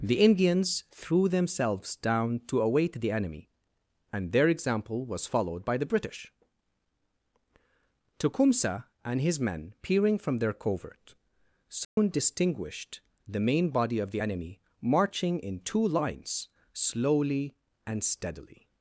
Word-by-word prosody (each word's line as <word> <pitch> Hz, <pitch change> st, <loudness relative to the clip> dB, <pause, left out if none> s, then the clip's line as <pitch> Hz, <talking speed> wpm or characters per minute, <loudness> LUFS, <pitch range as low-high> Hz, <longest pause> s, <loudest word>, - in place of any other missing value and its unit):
The 120 Hz, -, +2 dB
Indians 185 Hz, -3 st, +5 dB
threw 185 Hz, +3 st, +2 dB
themselves 175 Hz, -, 0 dB
down 115 Hz, +1 st, 0 dB
to 130 Hz, -, +1 dB
await 145 Hz, +5 st, +2 dB
the 115 Hz, -3 st, 0 dB
enemy, 95 Hz, -8 st, -5 dB, 0.6 s
and 95 Hz, -4 st, -5 dB
their 150 Hz, -, +6 dB
example 125 Hz, -7 st, -1 dB
was 120 Hz, -, -5 dB
followed 90 Hz, -4 st, -2 dB
by 120 Hz, +3 st, 0 dB
the 145 Hz, -, -2 dB
British. 220 Hz, +4 st, -3 dB, 1.8 s
Tecumseh 260 Hz, -, +2 dB, 0.2 s
and 120 Hz, +2 st, -2 dB
his 155 Hz, -1 st, +1 dB
men, 90 Hz, -4 st, -4 dB
peering 205 Hz, +2 st, +3 dB
from 140 Hz, -, -2 dB
their 110 Hz, -2 st, 0 dB
covert, 100 Hz, -6 st, -6 dB, 0.5 s
soon 215 Hz, -1 st, 0 dB
distinguished 155 Hz, +2 st, -1 dB, 0.3 s
the 100 Hz, 0 st, -3 dB
main 155 Hz, +9 st, +2 dB
body 120 Hz, -3 st, +1 dB
of 100 Hz, -1 st, -4 dB
the 105 Hz, -, -3 dB
enemy 90 Hz, -4 st, -5 dB, 0.2 s
marching 175 Hz, +5 st, +2 dB
in 95 Hz, -8 st, -8 dB
two 220 Hz, -, +1 dB
lines, 155 Hz, -6 st, -2 dB, 0.3 s
slowly 140 Hz, +2 st, +1 dB, 0.3 s
and 110 Hz, -2 st, -4 dB
steadily. -, -, -5 dB
130 Hz, 130 wpm, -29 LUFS, 110-175 Hz, 1.8 s, their